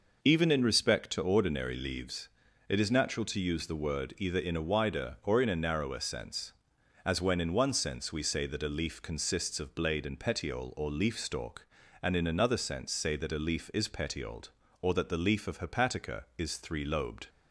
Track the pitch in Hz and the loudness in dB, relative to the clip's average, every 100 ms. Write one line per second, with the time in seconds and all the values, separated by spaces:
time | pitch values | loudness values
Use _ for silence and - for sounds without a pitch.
0 | _ _ 135 160 170 143 120 101 - 104 | _ _ 4 6 6 6 6 4 4 2
1 | - - 82 104 92 71 64 64 67 64 | 2 -2 4 4 4 0 -2 -4 -4 -6
2 | 62 - - _ _ _ _ 104 104 127 | -8 -10 -12 _ _ _ _ 2 4 4
3 | - - 107 101 90 82 - 78 73 69 | 2 -2 -4 0 0 0 -2 -2 0 -2
4 | 65 - 92 90 87 82 80 107 107 76 | -4 -4 0 0 0 -2 0 2 2 0
5 | 62 73 - 113 120 85 82 80 69 64 | -6 -6 2 2 4 0 0 0 -2 -4
6 | - 60 50 - - _ _ _ _ _ | -6 -6 -8 -10 -10 _ _ _ _ _
7 | - 85 92 87 82 95 139 120 76 64 | -2 0 2 2 2 2 2 0 -2 -4
8 | - 80 69 78 71 71 76 73 82 - | -6 -4 -2 -2 -2 -2 -2 -2 -4 -4
9 | - 78 - 90 - - 71 - 80 78 | -8 -4 -2 -2 -2 -6 -8 -2 0 0
10 | 69 69 - 113 76 64 64 - 76 73 | -2 -4 -4 -2 -4 -4 -6 -4 -2 2
11 | 110 110 - 69 58 - - - - - | 0 0 -6 -4 -6 -10 -20 -20 -20 -4
12 | 90 90 82 82 123 120 - 67 - - | 0 2 2 2 4 2 0 -6 -6 -2
13 | 80 76 76 76 80 80 - 107 104 - | 0 0 -2 -2 0 -2 -2 -2 -2 -4
14 | 78 71 55 57 - _ _ _ 90 90 | -6 -4 -6 -8 -14 _ _ _ 2 2
15 | 78 85 92 107 - 82 82 - 123 - | 2 2 4 2 0 -6 -4 0 0 0
16 | - 55 - - 80 - - 78 71 78 | -6 -10 -10 -6 -6 -6 -4 -4 0 -2
17 | 62 55 - _ _ | -2 -8 -18 _ _